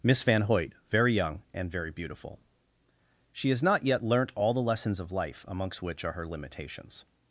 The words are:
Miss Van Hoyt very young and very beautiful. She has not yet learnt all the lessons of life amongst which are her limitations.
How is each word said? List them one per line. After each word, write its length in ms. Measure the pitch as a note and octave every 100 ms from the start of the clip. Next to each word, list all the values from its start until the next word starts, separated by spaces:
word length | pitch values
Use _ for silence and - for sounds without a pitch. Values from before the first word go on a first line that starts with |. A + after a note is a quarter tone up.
Miss 200 | A#2+ B2+
Van 180 | - A2
Hoyt 320 | G#2 G2+ D#2 - _
very 240 | A2 A#2+
young 300 | G#2+ E2 D#2+ _
and 160 | F#2 F2+
very 220 | F2 D#2+
beautiful. 480 | D#2+ E2+ - - - _ _ _ _ _ _ _ _ _
She 180 | - C3+
has 120 | B2+
not 240 | E3+ G3+
yet 180 | C3+ B2
learnt 280 | A#2 A#2+ B2+
all 180 | - G#2
the 80 | B2
lessons 400 | A#2 A2+ A2 G2
of 120 | E2+
life 340 | F#2 E2+ - -
amongst 360 | F2+ D#2+ -
which 200 | F2+ E2
are 100 | E2+
her 120 | E2 E2
limitations. 800 | D#2+ C#2 - D2 - - - - _ _